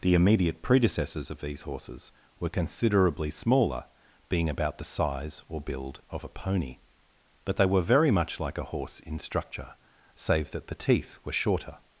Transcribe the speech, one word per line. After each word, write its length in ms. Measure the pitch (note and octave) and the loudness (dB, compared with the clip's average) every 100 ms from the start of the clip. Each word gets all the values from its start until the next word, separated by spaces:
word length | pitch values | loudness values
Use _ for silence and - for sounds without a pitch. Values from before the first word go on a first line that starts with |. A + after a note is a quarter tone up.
The 140 | F#2 | 6
immediate 460 | F2 F2+ G#2+ E2+ D#2+ | 6 6 6 2 -2
predecessors 680 | - C3 A2+ - D2 D#2 C#2 | 2 4 4 0 -2 -4 -8
of 120 | D2 | -8
these 200 | D2+ C#2+ | -8 -8
horses 500 | D2+ C2+ - B1 - _ _ _ | -8 -8 -10 -12 -14 _ _ _
were 100 | E2+ | -4
considerably 800 | - E2 - A#2 G2+ F#2 D2+ D#2 | -2 -2 0 2 4 4 2 -4
smaller, 560 | - A2+ C3+ F#2 B1 - _ _ _ _ | -2 2 2 2 -2 -10 _ _ _ _
being 200 | F2 D#2+ | 0 0
about 280 | D2+ D2+ - | 0 -2 -2
the 60 | |
size 600 | - - D#2 C2+ D2+ - - | -6 0 0 -2 -6 -10 -8
or 140 | D#2+ | -8
build 400 | C#2+ C2+ C2+ - _ | -6 -6 -8 -10 _
of 140 | D#2+ | -10
a 60 | D2+ | -8
pony, 500 | - F#2+ F#2+ C2 B1+ _ _ _ _ _ _ | -8 -2 -2 -2 -8 _ _ _ _ _ _
but 120 | - G2 | -6 2
they 80 | |
were 160 | F#2+ F#2+ | 4 4
very 280 | F2+ C3 D#3+ | 4 4 6
much 300 | F#2+ D#2 - | 4 2 -2
like 180 | D2 D2+ | -4 -4
a 60 | |
horse 360 | D2 D#2 C2+ - | -6 -6 -6 -10
in 200 | - D#2 | -8 -6
structure, 560 | - F2 - - C#2 - _ _ _ | -2 -4 -4 -12 -12 -18 _ _ _
save 360 | - - D#2+ D2+ | -6 2 2 2
that 160 | D#2+ - | -8 -8
the 80 | |
teeth 440 | E2+ - G#2+ - - | -4 2 2 0 -12
were 80 | - | -6
shorter. 460 | - G#2+ F2+ - - _ _ | -2 0 0 -4 -16 _ _